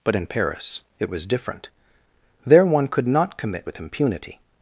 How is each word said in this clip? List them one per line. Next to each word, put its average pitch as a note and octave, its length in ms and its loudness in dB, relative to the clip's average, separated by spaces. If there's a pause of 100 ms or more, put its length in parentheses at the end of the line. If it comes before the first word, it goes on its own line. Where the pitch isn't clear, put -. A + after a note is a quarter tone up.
But A2 120 0
in F2+ 100 -2
Paris - 560 -4 (180)
it F#2 100 -4
was F2 180 -8
different; - 420 -6 (760)
there D#3+ 200 8
one D3 220 2
could C3 200 -2
not D3+ 300 0
commit F#2 320 -6
with - 160 -10
impunity. F2 640 -4 (180)